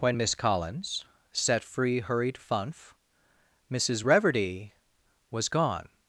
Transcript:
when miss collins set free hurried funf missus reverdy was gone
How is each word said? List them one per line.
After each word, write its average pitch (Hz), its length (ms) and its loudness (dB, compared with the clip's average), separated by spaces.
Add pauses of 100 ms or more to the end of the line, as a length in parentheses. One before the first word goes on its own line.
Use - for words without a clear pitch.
when 123 160 2
miss 117 180 0
collins 101 680 -2 (300)
set - 280 2
free 123 380 0
hurried 120 360 -2
funf - 580 -6 (760)
missus 123 320 -2
reverdy 110 720 2 (580)
was 113 180 -4
gone 147 400 0 (220)